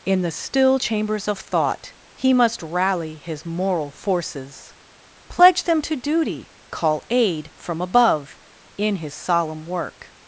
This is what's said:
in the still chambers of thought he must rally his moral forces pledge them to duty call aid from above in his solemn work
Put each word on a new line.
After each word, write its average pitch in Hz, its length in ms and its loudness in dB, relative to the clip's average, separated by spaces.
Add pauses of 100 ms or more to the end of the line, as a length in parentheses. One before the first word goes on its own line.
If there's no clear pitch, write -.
in 190 160 2
the 175 100 -2
still 262 480 2
chambers 214 500 -2
of 202 120 -2
thought - 540 -2 (220)
he 262 180 2
must 240 300 2
rally 170 520 -2
his 156 300 -8
moral 170 460 -2
forces 147 840 -6 (560)
pledge 359 340 6
them 330 200 2
to 311 120 -4
duty 262 560 -2 (200)
call 156 380 0
aid 190 460 0
from 165 260 -4
above 180 580 2 (380)
in 208 200 0
his 156 180 -8
solemn 160 500 -2
work 165 480 -6 (140)